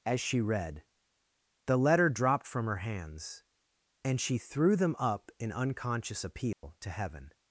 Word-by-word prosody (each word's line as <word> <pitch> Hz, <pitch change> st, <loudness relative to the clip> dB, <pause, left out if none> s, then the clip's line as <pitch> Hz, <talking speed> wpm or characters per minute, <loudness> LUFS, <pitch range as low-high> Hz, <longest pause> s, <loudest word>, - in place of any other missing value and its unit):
As 125 Hz, +1 st, +1 dB
she 125 Hz, 0 st, +1 dB
read, 95 Hz, -9 st, -2 dB, 0.8 s
the 130 Hz, -, +5 dB
letter 165 Hz, +6 st, +7 dB
dropped 130 Hz, +2 st, +2 dB
from 120 Hz, -3 st, -3 dB
her 105 Hz, -4 st, -2 dB
hands, 85 Hz, -8 st, -8 dB, 0.6 s
and 130 Hz, -1 st, 0 dB
she 125 Hz, -1 st, +1 dB
threw 165 Hz, -, +3 dB
them 180 Hz, -6 st, +2 dB
up 105 Hz, -6 st, -2 dB
in 115 Hz, -2 st, -4 dB
unconscious 120 Hz, -2 st, -3 dB
appeal 70 Hz, +4 st, -6 dB
to -, -, -9 dB
heaven. 80 Hz, -7 st, -8 dB
120 Hz, 150 wpm, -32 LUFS, 100-130 Hz, 0.8 s, letter